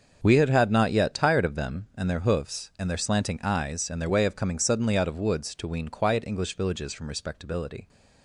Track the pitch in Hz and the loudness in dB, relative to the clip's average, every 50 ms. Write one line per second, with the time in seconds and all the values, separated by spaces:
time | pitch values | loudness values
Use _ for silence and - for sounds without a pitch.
0 | _ _ _ - - 101 123 139 156 131 135 131 120 101 107 113 110 - 98 107 | _ _ _ 0 4 6 6 6 6 6 6 4 4 6 4 4 4 4 4 2
1 | 92 - - - - 151 165 143 90 78 71 78 71 64 67 90 104 - _ - | 2 2 0 0 2 4 4 4 2 0 -2 -4 -6 -4 -6 -8 -10 -12 _ -4
2 | 92 90 90 82 90 117 104 78 71 - - - - - _ - 95 90 85 82 | -2 0 0 2 2 2 2 2 0 -6 -12 -12 -12 -14 _ -6 -4 -4 -4 -4
3 | - - 104 104 98 - 87 76 - 98 101 87 73 69 80 80 - - 82 85 | -2 0 0 0 0 -2 -6 -4 -2 -2 -2 0 -2 -4 -6 -6 -6 -6 -4 -4
4 | 82 82 95 104 107 98 - - 107 92 85 80 - - 117 113 117 113 104 95 | -2 0 2 2 2 2 0 -2 -4 -2 -2 -2 0 0 2 2 2 2 2 2
5 | 90 85 76 82 101 110 92 78 73 - - - - 82 85 82 80 78 - - | 2 0 -2 -2 -2 0 0 -2 -4 -10 -10 -8 -6 -6 -4 -4 -6 -6 -4 -2
6 | 107 107 113 120 - 104 104 92 92 - - - 98 92 87 80 76 69 - - | 0 0 0 0 -2 -4 -4 -4 -4 -4 -4 -2 -2 -2 -2 -2 -6 -8 -8 -8
7 | 82 73 73 - _ 78 78 _ - 71 85 87 78 71 - - 92 _ _ _ | -8 -8 -8 -8 _ -10 -12 _ -8 -6 -4 -4 -4 -6 -10 -12 -14 _ _ _
8 | _ _ _ _ | _ _ _ _